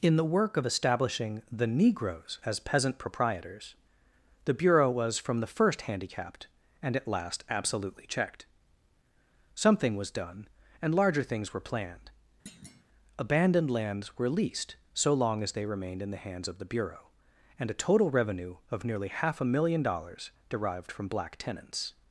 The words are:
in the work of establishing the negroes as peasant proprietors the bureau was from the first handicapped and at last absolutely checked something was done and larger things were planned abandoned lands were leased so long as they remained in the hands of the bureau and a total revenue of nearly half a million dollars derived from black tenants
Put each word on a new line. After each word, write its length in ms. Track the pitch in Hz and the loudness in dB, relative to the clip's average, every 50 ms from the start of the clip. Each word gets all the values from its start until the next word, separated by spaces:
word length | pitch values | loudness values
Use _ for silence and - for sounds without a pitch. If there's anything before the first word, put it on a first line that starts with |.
in 140 | - 170 160 | 6 6 6
the 100 | 160 160 | 6 4
work 320 | 156 165 190 214 208 - | 2 2 2 2 2 0
of 80 | 151 131 | 0 0
establishing 760 | 120 - - - 131 123 120 131 120 - - 120 107 107 113 - - | 0 -2 2 2 2 4 4 2 0 0 -4 -4 -4 -4 -8 -10 -10
the 160 | - 107 120 | -2 0 0
negroes 720 | 113 117 147 202 247 202 - 117 95 85 76 - - - - - | 2 4 6 6 6 6 4 -2 -4 -4 -6 -10 -14 -14 -8 -6
as 120 | - 107 | -6 -6
peasant 400 | - - - - 143 123 135 127 | -4 -4 0 2 2 2 2 -2
proprietors 760 | _ - - - - 123 117 104 87 85 87 95 107 - - - _ _ _ _ _ _ _ _ _ _ _ _ _ - | _ -8 -10 -2 0 0 0 0 -2 -8 -12 -14 -14 -16 -18 -20 _ _ _ _ _ _ _ _ _ _ _ _ _ -2
the 80 | - 131 | -2 0
bureau 360 | 117 165 180 170 156 139 127 | 4 4 6 8 8 6 6
was 300 | 123 123 117 113 110 - | 4 2 0 0 -2 -2
from 220 | - - 120 117 | -2 -2 0 0
the 80 | 113 - | -2 -4
first 340 | - - 220 202 - - | 2 4 4 4 4 0
handicapped 640 | - - 107 95 95 92 - - 87 87 - - - - _ _ _ _ _ _ | -6 -6 -4 -4 -6 -6 -8 -8 -8 -8 -12 -18 -20 -20 _ _ _ _ _ _
and 160 | - 135 123 | -4 -2 -2
at 120 | 135 - 113 | -2 -2 -2
last 360 | 104 90 85 87 - - - - | -2 -2 -2 -4 -8 -8 -6 -4
absolutely 560 | 117 101 98 - - 107 98 95 - - - | -4 -2 0 -2 -2 -2 -4 -4 -8 -10 -14
checked 400 | - - 131 107 - - - - _ _ _ _ _ _ _ _ _ _ _ _ _ _ _ _ _ _ _ _ _ _ | -8 -4 -4 -4 -4 -6 -20 -20 _ _ _ _ _ _ _ _ _ _ _ _ _ _ _ _ _ _ _ _ _ _
something 400 | - - 220 214 202 - 120 107 | 4 6 6 6 6 4 0 0
was 160 | 101 101 - | -2 -4 -4
done 360 | _ 110 90 85 90 101 107 - _ - - _ - - | _ -8 -8 -8 -10 -16 -16 -18 _ -20 -20 _ -12 -4
and 140 | - 156 160 | -2 2 2
larger 300 | 185 202 196 156 147 120 | 4 4 4 2 2 -2
things 280 | - 120 107 104 - | -2 -4 -4 -4 -4
were 140 | - 92 - | -6 -8 -6
planned 460 | - - 113 101 87 87 - - - - _ _ _ _ _ _ - - - - - - - _ _ _ _ _ _ _ - | -4 -6 -4 -4 -6 -10 -16 -20 -20 -20 _ _ _ _ _ _ -20 -20 -18 -20 -20 -20 -20 _ _ _ _ _ _ _ -8
abandoned 500 | 131 107 143 156 180 185 175 175 165 139 | -2 2 4 4 6 6 6 4 4 2
lands 480 | 120 113 110 104 101 101 101 - - | 0 0 0 -2 -4 -4 -6 -10 -4
were 120 | - 123 123 | -2 0 0
leased 480 | 147 196 107 - - - - - - - _ _ _ | 2 0 -2 -2 -4 -8 -10 -10 -14 -20 _ _ _
so 200 | - - 147 147 | 0 2 2 4
long 300 | 131 123 113 110 107 104 | 4 2 2 2 0 -2
as 80 | 95 | -4
they 140 | - 110 104 | -4 -4 -4
remained 360 | 104 104 98 95 92 92 92 | -4 -4 -4 -6 -6 -6 -6
in 100 | 98 101 | -6 -6
the 140 | 98 92 - | -8 -8 -8
hands 220 | 101 92 90 92 | -10 -10 -8 -8
of 120 | 95 87 92 | -10 -8 -10
the 120 | 95 90 | -8 -4
bureau 380 | 117 117 104 85 - - - - _ _ _ _ _ _ _ _ - - | -2 -2 -2 -2 -4 -12 -20 -20 _ _ _ _ _ _ _ _ -10 -8
and 100 | 131 110 | -6 -6
a 120 | 104 - | -4 -2
total 280 | - - 190 220 214 160 | 2 4 4 4 4 4
revenue 460 | 131 127 113 104 98 90 87 90 90 - _ _ | 4 2 2 2 -2 -4 -6 -8 -12 -16 _ _
of 140 | 123 104 104 | -8 -4 -4
nearly 240 | 117 110 104 101 95 | -4 -2 -2 -4 -6
half 320 | - - - 160 151 - | -4 -2 -2 -2 -2 0
a 100 | 139 123 | 0 0
million 320 | 123 143 160 170 165 160 139 | 2 2 2 2 2 0 0
dollars 480 | 117 90 82 80 87 90 - - - _ _ _ _ | 0 -2 -2 -6 -10 -14 -14 -14 -16 _ _ _ _
derived 440 | - 107 107 98 90 90 87 - - | -6 -2 -2 -2 -4 -6 -10 -12 -10
from 160 | - 101 95 | -8 -6 -4
black 260 | - 104 85 82 - | -4 -4 -4 -6 -10
tenants 600 | _ - 123 110 - - - - - - - - _ _ _ | _ -8 -8 -8 -8 -12 -10 -8 -8 -8 -8 -12 _ _ _